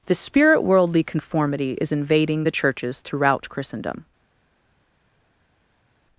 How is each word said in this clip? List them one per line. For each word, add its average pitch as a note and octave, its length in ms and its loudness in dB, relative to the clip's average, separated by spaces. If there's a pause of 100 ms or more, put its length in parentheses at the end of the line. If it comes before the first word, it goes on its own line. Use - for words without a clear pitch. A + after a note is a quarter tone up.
The F3+ 100 2
spirit D4+ 460 2
worldly F3 420 2
conformity C#3+ 760 -2
is D#3 100 -2
invading D#3 540 0
the D#3 80 0
churches B2 520 -2
throughout C#3 480 -2
Christendom. - 580 -10 (2250)